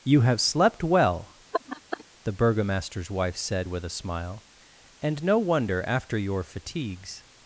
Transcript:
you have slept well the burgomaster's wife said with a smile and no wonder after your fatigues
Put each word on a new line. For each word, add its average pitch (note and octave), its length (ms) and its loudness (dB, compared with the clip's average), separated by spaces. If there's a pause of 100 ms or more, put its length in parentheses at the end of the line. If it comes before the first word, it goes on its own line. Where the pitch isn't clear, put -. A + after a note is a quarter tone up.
you C#3 180 6
have A#2+ 200 4
slept - 420 2
well D#3 540 2 (880)
the G#2+ 80 -2
burgomaster's G2 760 0
wife F#2 280 -2
said F#2 320 -4
with F2+ 180 -6
a F2 100 -8
smile F2 480 -8 (580)
and D3+ 220 -4
no G3+ 160 2
wonder C3 480 0
after A#2+ 300 -2
your G2 260 -2
fatigues - 800 -10 (220)